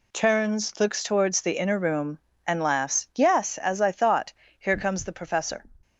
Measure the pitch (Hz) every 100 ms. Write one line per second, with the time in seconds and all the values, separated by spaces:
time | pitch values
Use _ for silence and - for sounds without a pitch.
0 | _ - 220 220 214 214 208 - 208 -
1 | - 202 190 185 180 160 185 202 175 151
2 | 147 151 _ _ - 170 156 139 135 -
3 | - - 311 339 208 - 190 190 202 185
4 | 233 175 - _ _ _ - 190 196 190
5 | - - 170 165 160 - - - _